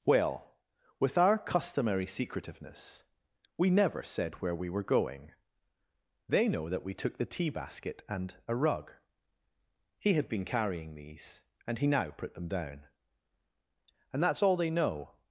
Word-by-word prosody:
"Well, - - +2 0.4
with 135 0 +1
our 185 +5 +7
customary 115 - 0
secretiveness 110 +6 0 0.5
we 180 +2 +3
never 195 -1 +4
said - - +1
where 90 -1 -3
we 90 +1 -5
were 100 +3 -3
going. 70 -5 0 0.9
They - - +4
know 80 - -1
that 90 - -2
we 95 0 -6
took - - -2
the 120 - -1
tea 170 -3 0
basket - - -3
and 95 -2 -5
a 115 - -1
rug." 150 +4 0 1.1
He 205 - +4
had 150 -4 +1
been 105 -5 -3
carrying 90 -8 -2
these, 75 +1 -3 0.2
and 115 0 -2
he 145 - 0
now 140 - +3
put - - -9
them 85 - -8
down. 75 -5 -6 1.2
"And 140 +5 0
that's 180 - +3
all 190 -2 +5
they 170 -2 0
know. 80 - -1
110 Hz, 155 wpm, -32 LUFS, -, 1.2 s, our